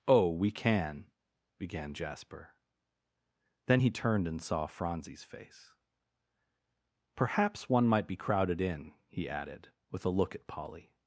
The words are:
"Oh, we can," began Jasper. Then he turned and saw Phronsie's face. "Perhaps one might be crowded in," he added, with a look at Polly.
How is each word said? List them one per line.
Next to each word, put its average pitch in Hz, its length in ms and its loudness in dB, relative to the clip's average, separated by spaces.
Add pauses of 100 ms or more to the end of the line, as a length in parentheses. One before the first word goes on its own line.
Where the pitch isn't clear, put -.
"Oh, 110 220 8
we 87 220 2
can," 82 600 0 (460)
began 80 360 -8
Jasper. - 600 -12 (1120)
Then 127 140 6
he 127 120 4
turned 107 360 0
and 80 140 -4
saw 78 240 -2
Phronsie's 82 580 -8
face. - 520 -20 (1400)
"Perhaps - 540 0
one 120 180 4
might 107 200 4
be 98 80 -6
crowded 92 460 0
in," 78 320 -4 (140)
he 80 220 -6
added, 73 400 -8 (200)
with - 160 -6
a 92 40 4
look 92 240 2
at - 140 -14
Polly. 76 460 -12 (140)